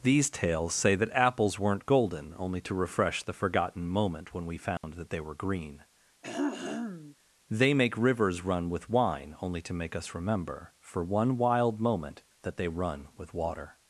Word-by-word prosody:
These 140 +2 +6
tales 85 - 0
say 100 -2 +5
that 110 +3 +1
apples 125 -7 +4
weren't 100 0 0
golden 90 - +2
only 90 -1 -4
to - - -5
refresh 90 -2 +1
the - - -7
forgotten 85 -1 -1
moment 90 -3 -1
when 90 -2 -7
we 85 0 -6
found 80 -1 -6
that 85 -3 -12
they - - -3
were 75 -1 -10
green. 80 -5 -5 1.6
They 130 +6 +5
make 125 -5 +4
rivers 110 -7 +3
run 90 -2 -1
with 85 +3 -6
wine 80 - +1
only 90 -3 -5
to 90 - -7
make 85 -2 -5
us - - -7
remember, 85 -3 -4
for 90 - -5
one 110 +8 +2
wild 120 -2 +3
moment, 105 -11 -1 0.2
that - - -7
they 90 - -2
run 85 -4 -4
with - - -14
water. - - -5
90 Hz, 175 wpm, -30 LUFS, 85-115 Hz, 1.6 s, These